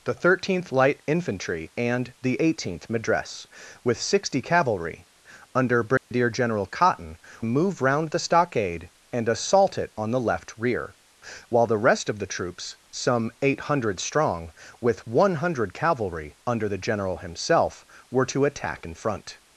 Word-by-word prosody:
The - - -2
Thirteenth 180 -1 +2
Light 130 +2 +4
Infantry 100 - -3
and 120 +1 -1
the 130 -1 +1
Eighteenth 135 - -1
Madras, 115 -1 -2 0.4
with 120 -2 +1
sixty 195 -9 +1
cavalry, 150 - 0 0.5
under 125 -2 +3
Brigadier 125 0 +1
General 110 -4 0
Cotton, 85 - +1 0.3
move 150 - 0
round 145 +4 +2
the 175 - +1
stockade 170 - +1 0.2
and 115 -2 -2
assault 195 - +4
it - - -5
on 110 +1 -4
the 130 +1 +1
left 110 - -2
rear; 120 +2 -2 0.5
while 120 0 +5
the 115 - +2
rest - - +3
of - - -3
the - - -5
troops, - - -7
some 115 -1 0
eight 135 0 +3
hundred 115 - -1
strong, 85 - -1 0.3
with 120 -1 0
one 180 - +4
hundred 160 - -2
cavalry 85 - -1
under 115 -3 0
the 100 -2 -4
general 100 -2 -2
himself, 85 -3 0 0.3
were 130 +1 +3
to 135 +2 +1
attack 145 - -5
in 85 0 -11
front. - - -6
120 Hz, 150 wpm, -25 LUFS, 105-150 Hz, 0.5 s, while